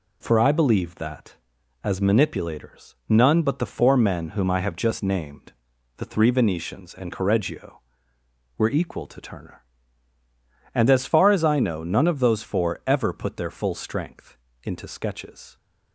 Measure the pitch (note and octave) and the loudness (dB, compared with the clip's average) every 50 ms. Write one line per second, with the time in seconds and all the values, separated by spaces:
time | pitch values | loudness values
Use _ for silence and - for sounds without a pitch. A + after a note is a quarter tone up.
0 | _ _ _ _ - - A#2 A2 A#2 C#3 D3 D#3 D#3 B2+ A2 G2 F2 E2 - - | _ _ _ _ 0 2 2 4 4 2 2 2 2 2 2 2 0 -4 -8 -10
1 | D#2+ D#2 D2+ - _ - - _ _ _ _ _ _ _ _ _ - G#2+ F#2+ F2+ | -10 -10 -10 -12 _ -20 -20 _ _ _ _ _ _ _ _ _ -4 -4 -2 0
2 | G2 G2 G2 A#2 D3 D3+ - G2 E2+ E2 D#2 D2 - - - - - - _ _ | 2 4 4 4 4 2 0 -4 -4 -4 -6 -8 -12 -16 -20 -20 -20 -20 _ _
3 | _ - A2+ A2 A#2+ C#3 D#3+ E3+ D#3 C#3+ B2+ - A#2 - - - A#2+ B2+ C#3 C3 | _ 2 4 4 6 4 4 2 0 0 -2 -2 -6 -6 -2 2 2 4 4 4
4 | A2+ G2+ F#2 E2+ E2 D#2+ F2 G#2+ F#2+ F#2 F2+ F#2 F2+ G2+ E2 - - F#2 F2+ - | 2 2 0 -2 -4 -4 -4 -2 0 0 0 0 -2 -4 -4 -2 -2 -2 -2 -2
5 | - F#2+ G2 F#2 D#2+ C#2+ C#2+ C2+ _ - _ _ _ _ _ _ _ _ _ - | -2 -2 -2 -2 -4 -8 -14 -18 _ -20 _ _ _ _ _ _ _ _ _ -12
6 | - - - G#2+ A2 B2 B2 C3 A#2+ G#2+ F#2 E2+ - - - D#2 E2+ E2+ - - | -12 -6 2 4 4 4 4 4 2 2 0 -2 -6 -10 -14 -14 -16 -18 -14 -10
7 | F#2+ E2+ - - F#2+ G2 A2 A2+ F#2+ - E2+ - - - - - _ _ _ _ | -10 -10 -6 -2 0 2 2 0 0 -4 -10 -10 -14 -20 -20 -20 _ _ _ _
8 | _ _ _ _ _ _ _ _ _ _ _ - A2 A2+ B2 D#3 F3 E3 - E2+ | _ _ _ _ _ _ _ _ _ _ _ 0 0 2 2 0 -2 -2 -6 -10
9 | D2+ - - - - - - D2+ - - - - _ _ _ _ _ _ _ _ | -10 -10 -14 -16 -14 -14 -14 -14 -16 -18 -20 -20 _ _ _ _ _ _ _ _
10 | _ _ _ _ _ _ _ _ _ _ _ _ _ _ _ B2+ A2+ A#2+ C3+ B2 | _ _ _ _ _ _ _ _ _ _ _ _ _ _ _ 2 4 4 4 2
11 | - - - D#3+ F3+ G3+ G#3 F3 D#3 D#3 D3+ D3 A#2 F2+ D#2+ D#2 E2 E2+ F#2+ A#2+ | 2 2 2 4 4 4 4 2 2 0 2 2 0 0 -2 -4 -4 0 2 2
12 | D3 F3 E3 C3+ B2+ A#2+ A2+ G#2 - - - F#2+ F2 E2+ E2+ - _ C3 C3+ B2+ | 2 2 2 2 2 2 2 0 -4 -4 -2 -2 0 0 -2 -4 _ -2 -2 0
13 | A#2+ F#2+ E2+ - - - - - F2 E2 - - A2 G2 E2+ - - - - G2 | 0 -4 -4 -4 -6 -6 -4 -4 -6 -6 -6 -4 -6 -4 -4 -6 -10 -6 -6 -6
14 | E2+ - - - _ - - _ _ _ _ _ _ A2 F#2+ - - - - - | -6 -6 -12 -20 _ -20 -20 _ _ _ _ _ _ -8 -8 -8 -10 -16 -10 -8
15 | - G#2+ F#2+ - - - - - - - - _ _ _ _ _ _ _ | -8 -6 -6 -8 -14 -16 -18 -20 -20 -20 -20 _ _ _ _ _ _ _